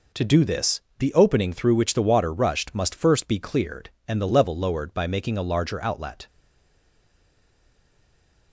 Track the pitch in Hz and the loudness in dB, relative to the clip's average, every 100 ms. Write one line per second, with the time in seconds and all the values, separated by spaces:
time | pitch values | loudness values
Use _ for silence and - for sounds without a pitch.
0 | _ - 113 156 120 82 - - _ _ | _ -6 4 4 4 0 -2 -4 _ _
1 | 139 160 208 117 90 85 120 117 113 - | 0 4 4 4 0 0 2 2 2 0
2 | 104 117 85 85 120 76 - 101 92 - | 2 2 2 0 -2 -2 -8 -4 -6 0
3 | 165 151 - 101 - 139 85 - - _ | 2 2 0 -4 -2 -4 -4 -8 -18 _
4 | - 110 95 127 92 82 92 80 73 - | -4 -2 2 2 2 0 -2 -2 -4 -4
5 | 87 98 120 104 87 85 85 95 113 82 | -2 -2 -4 -4 -2 -2 -2 -6 -6 -6
6 | 76 - - _ _ _ _ _ _ _ | -10 -12 -20 _ _ _ _ _ _ _
7 | _ _ _ _ _ _ _ _ _ _ | _ _ _ _ _ _ _ _ _ _
8 | _ _ _ _ _ | _ _ _ _ _